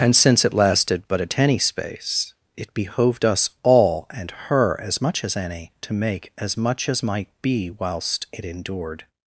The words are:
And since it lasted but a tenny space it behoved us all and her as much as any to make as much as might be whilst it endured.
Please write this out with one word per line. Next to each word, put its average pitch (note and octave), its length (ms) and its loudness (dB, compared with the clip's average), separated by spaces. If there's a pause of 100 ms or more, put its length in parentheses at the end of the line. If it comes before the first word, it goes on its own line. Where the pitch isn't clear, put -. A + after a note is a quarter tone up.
And A#2+ 140 4
since B2 280 6
it F#2+ 80 2
lasted F#2+ 560 2
but F#2 140 0
a F2 60 -4
tenny C3+ 320 2
space - 720 -6 (240)
it - 160 -12
behoved A#2+ 500 0
us G#2+ 280 0 (120)
all G2+ 480 6
and F#2 200 -10 (180)
her B2 320 2
as G#2 220 -6
much D3+ 200 -2
as - 140 -6
any F2 360 -8 (100)
to - 100 -8
make G#2 460 -4
as G#2 180 -6
much A#2+ 320 -2
as C3 140 -2
might G2+ 260 -4 (140)
be A#2 280 -2
whilst F2+ 640 -6
it G2 140 -12
endured. F2 600 -8 (180)